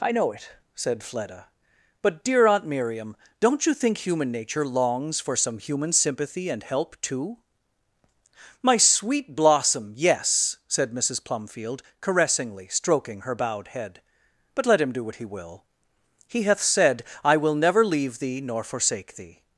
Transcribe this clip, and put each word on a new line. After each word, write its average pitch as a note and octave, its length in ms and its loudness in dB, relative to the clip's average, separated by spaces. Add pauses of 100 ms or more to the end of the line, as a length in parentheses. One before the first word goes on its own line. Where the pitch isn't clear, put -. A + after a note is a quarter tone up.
"I A#3+ 100 -2
know G#3 200 0
it," - 180 -16 (240)
said A#2 300 -4
Fleda; F#2 460 -10 (520)
"but F3+ 220 -2
dear B3 240 6
aunt G3+ 180 4
Miriam, A2+ 500 -4 (240)
don't B3+ 280 2
you D4+ 80 2
think A3 240 0
human D#3 320 -2
nature A#2 340 -4
longs B2+ 540 0
for C3 160 -4
some A2+ 240 -2
human D3 340 -4
sympathy D3+ 560 -2
and A2+ 140 -6
help - 380 -6
too?" D#3 360 -6 (1300)
"My B3+ 140 4
sweet A#3 580 2
blossom! C#3+ 600 4
yes" - 640 0 (100)
said C3 240 -2
Missus B2 280 -4
Plumfield A2+ 640 -10 (180)
caressingly C3 680 0
stroking B2 540 0
her B2+ 140 -4
bowed A2 320 -4
head, G#2+ 340 -12 (540)
"but C4 100 -2
let A3 160 6
him C3 120 0
do B2 100 -4
what G#2+ 140 -8
he A#2+ 80 -10
will; F#2 400 -14 (640)
he A#3+ 140 -2
hath G3+ 200 2
said, C3+ 400 4 (220)
'I D3 100 8
will D3+ 200 2
never F3+ 300 4
leave C#3+ 340 0
thee C3 200 -4
nor A#2+ 240 -4
forsake - 540 -4
thee.'" E2+ 240 -18 (160)